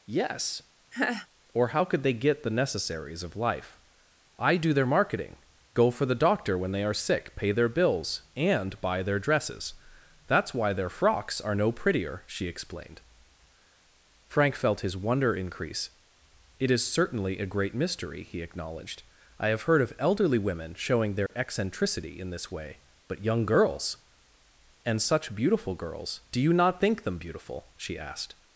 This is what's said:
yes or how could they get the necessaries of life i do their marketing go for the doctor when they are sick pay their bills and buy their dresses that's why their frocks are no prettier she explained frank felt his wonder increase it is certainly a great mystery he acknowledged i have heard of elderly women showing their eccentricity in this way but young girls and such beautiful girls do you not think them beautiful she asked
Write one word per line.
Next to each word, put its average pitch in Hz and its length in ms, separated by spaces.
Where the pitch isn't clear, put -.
yes - 580
or 120 160
how 156 140
could 170 200
they 135 100
get 139 300
the 117 60
necessaries 87 760
of 87 120
life 104 440
i 151 180
do 156 160
their 135 120
marketing 123 520
go 120 180
for 139 140
the 127 100
doctor 143 420
when 92 140
they 98 120
are 107 100
sick - 420
pay 104 160
their 117 160
bills 117 560
and 123 460
buy 92 220
their 101 160
dresses - 540
that's - 260
why 107 200
their 92 160
frocks - 520
are 104 140
no 107 160
prettier 113 540
she - 220
explained - 540
frank 143 300
felt 107 240
his 92 180
wonder 117 360
increase 90 560
it 127 140
is 120 160
certainly 101 500
a 95 160
great 101 220
mystery 82 480
he 85 180
acknowledged 82 640
i 110 120
have 110 140
heard 160 180
of 113 180
elderly 165 380
women 85 360
showing 110 420
their 98 220
eccentricity 92 840
in 92 100
this 87 200
way 78 300
but 98 180
young 113 200
girls 120 520
and 110 160
such 151 340
beautiful 117 400
girls 82 460
do 123 80
you 160 140
not 180 260
think 214 240
them 87 140
beautiful 78 580
she - 220
asked - 380